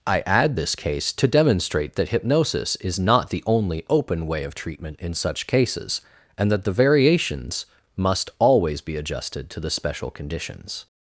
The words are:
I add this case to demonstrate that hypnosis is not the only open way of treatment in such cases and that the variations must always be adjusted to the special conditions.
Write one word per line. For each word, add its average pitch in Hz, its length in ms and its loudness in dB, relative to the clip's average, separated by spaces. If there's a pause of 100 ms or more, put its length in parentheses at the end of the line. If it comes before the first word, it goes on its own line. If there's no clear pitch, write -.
I 95 200 0
add 123 320 4
this 85 200 -2
case - 380 -4
to - 140 0
demonstrate 107 680 2
that 95 140 0
hypnosis - 680 0
is 95 220 -4
not 98 320 2
the 90 160 -2
only 101 420 0
open 95 380 0
way 78 180 -2
of 71 100 -8
treatment 78 460 -10
in 85 120 -4
such - 340 -4
cases - 540 0 (360)
and 104 140 2
that 101 140 0
the 101 80 0
variations 131 960 2 (300)
must 95 420 0
always 95 420 4
be 78 160 -6
adjusted 76 540 -6
to - 100 -8
the 78 100 -4
special - 380 -6
conditions. - 760 -10 (200)